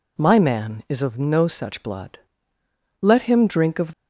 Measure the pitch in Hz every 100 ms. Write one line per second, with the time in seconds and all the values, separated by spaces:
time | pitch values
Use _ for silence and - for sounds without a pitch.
0 | _ - 156 226 156 113 107 110 - 131
1 | 135 113 143 156 165 - 110 - 113 95
2 | 98 - _ _ _ _ _ _ _ _
3 | 196 240 - 240 220 160 160 160 160 -